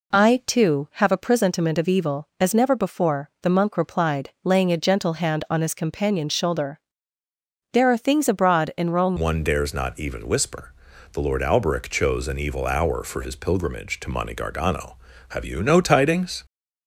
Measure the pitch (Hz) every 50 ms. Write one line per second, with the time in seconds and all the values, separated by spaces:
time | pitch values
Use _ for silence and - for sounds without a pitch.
0 | _ _ - 196 208 226 247 254 _ - - 247 220 175 147 139 151 _ _ -
1 | 214 185 190 - - - 240 233 208 185 - - 165 160 156 160 156 180 185 190
2 | 165 151 143 139 151 _ _ _ 185 180 - 220 247 262 269 233 196 180 - -
3 | 180 165 147 139 143 _ _ _ - 175 180 190 202 208 - - 160 - - 185
4 | 170 160 143 139 139 - _ _ _ 180 185 190 190 180 170 165 - 190 190 202
5 | - 170 165 165 175 160 156 151 - _ 165 160 160 160 - - 165 160 - -
6 | 202 208 208 170 147 151 - - - 175 175 156 147 139 147 _ _ _ _ _
7 | _ _ _ _ _ _ _ _ _ _ _ _ _ _ - 233 254 254 247 226
8 | _ 277 285 302 277 - 208 - 190 185 175 160 156 151 - - 170 170 170 175
9 | 185 185 180 170 - 80 80 80 76 78 73 73 73 71 76 71 65 64 - -
10 | 76 73 64 55 53 62 95 135 - - - - - - - _ - - - -
11 | - - - 71 73 71 67 65 65 69 90 123 101 78 67 62 - - - -
12 | - 69 64 62 64 67 67 69 71 73 67 67 64 64 67 71 85 80 60 -
13 | - - - 64 62 65 64 - - 80 90 98 85 - 64 55 - - - -
14 | - - 64 62 57 55 55 50 52 53 58 69 78 92 76 69 - - - -
15 | - - - - - - - 58 55 60 62 73 101 135 160 180 175 - 151 135
16 | 139 156 165 180 185 - - - - _ _ _ _ _ _ _ _